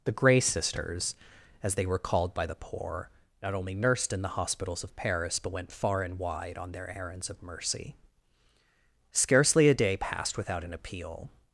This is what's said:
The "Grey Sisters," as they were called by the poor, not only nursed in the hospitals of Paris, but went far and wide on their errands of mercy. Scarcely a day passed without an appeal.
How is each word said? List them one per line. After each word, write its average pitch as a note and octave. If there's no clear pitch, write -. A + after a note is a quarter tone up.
The -
"Grey B2+
Sisters," E2
as F#2+
they F#2+
were F2+
called F2+
by F2
the E2
poor, -
not G2
only F#2+
nursed A#2+
in F#2+
the F#2+
hospitals -
of -
Paris, E2+
but F2+
went F2+
far G2
and F2+
wide F2
on F2+
their F2+
errands F#2
of -
mercy. -
Scarcely D3
a C#3
day G2
passed -
without F2+
an F2
appeal. E2